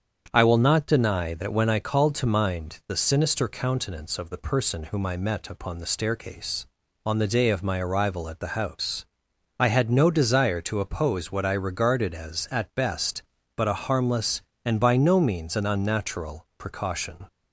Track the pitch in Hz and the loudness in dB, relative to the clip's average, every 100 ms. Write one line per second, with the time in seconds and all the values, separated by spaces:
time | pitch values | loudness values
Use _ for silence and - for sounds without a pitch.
0 | _ _ - 120 117 117 127 156 - 139 | _ _ 2 6 6 6 6 4 4 2
1 | 113 95 82 80 98 107 113 107 - 139 | 4 0 -2 -4 -2 0 2 0 0 2
2 | 151 147 120 107 104 85 78 - - 95 | 2 2 0 2 2 -2 -8 -14 -6 -2
3 | - 139 151 - 120 - 127 127 101 80 | 2 2 2 0 -2 -2 -2 -2 -4 -8
4 | 78 - 85 90 - 135 - 82 78 104 | -6 -6 -6 -8 -2 0 0 -2 -4 -2
5 | 95 90 101 104 - 92 92 85 82 - | -2 -2 -2 -4 -6 -10 -8 -8 -4 -2
6 | 110 113 - - - - - _ _ _ | -2 -4 -8 -12 -8 -8 -10 _ _ _
7 | 107 107 107 117 123 95 95 92 90 95 | -2 0 2 2 2 2 -2 -2 -2 0
8 | 104 90 82 85 87 113 104 - - - | 0 -2 -8 -8 -6 -4 -4 -4 -6 -6
9 | - _ _ _ _ - 123 120 113 123 | -12 _ _ _ _ -2 2 2 2 4
10 | 165 156 120 127 127 87 - 107 98 - | 4 4 2 4 2 -2 -2 -4 -4 -2
11 | 151 92 - 98 95 98 95 92 117 127 | 0 0 -2 -2 0 0 -2 0 2 2
12 | 98 80 80 80 - 127 107 - 127 - | -2 -4 -8 -8 -4 -4 -4 -2 -2 -2
13 | - - _ _ _ - 107 101 - 131 | -6 -6 _ _ _ -2 -2 -2 0 0
14 | 123 120 - - _ _ 117 110 120 127 | 2 0 -2 -4 _ _ -2 2 4 6
15 | 151 185 143 90 80 107 101 101 98 110 | 6 6 4 0 -2 -2 0 0 0 0
16 | - 90 78 76 _ _ 98 - 98 87 | -2 -8 -8 -10 _ _ -12 -6 -4 -4
17 | - 82 95 _ _ | -8 -10 -18 _ _